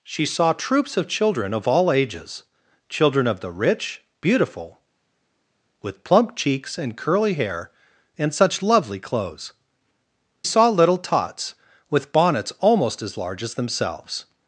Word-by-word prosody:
She 155 - -3
saw 165 +2 +2
troops 270 - -1
of 185 - 0
children 205 - 0
of 110 0 -4
all 175 +8 +4
ages, 130 -12 -2 0.5
children 140 -4 +2
of 110 -5 -1
the 95 - -9
rich, 85 - -2 0.2
beautiful, 85 -1 -1 1.0
with 100 -1 -10
plump 215 +6 +4
cheeks 135 -2 -2
and 120 -3 -6
curly 200 +6 +1
hair, - - -4 0.5
and 150 0 -2
such 190 +4 +3
lovely 205 - +2
clothes. - - -6 0.9
Saw 225 +1 +5
little 180 -4 +4
tots, 180 - -3 0.3
with 145 -1 -1
bonnets 165 +3 +3
almost 210 - +3
as 105 -3 -8
large 90 +4 -7
as 115 - -6
themselves. 120 -1 -4
150 Hz, 135 wpm, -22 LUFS, 115-190 Hz, 1.0 s, Saw